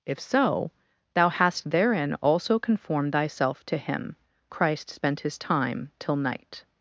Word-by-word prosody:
If - - -5
so, - - +1 0.4
thou 175 0 +6
hast 180 -3 +2
therein 175 -2 +2
also 170 - +3
conformed 160 -11 -1
thyself 145 -3 0
to - - -2
him; - - -6 0.3
Christ 155 -3 -1
spent 145 -1 -2
his 150 -1 -5
time 130 -5 -1
till 150 -2 -2
night. 130 -3 -5
150 Hz, 140 wpm, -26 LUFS, 145-175 Hz, 0.4 s, thou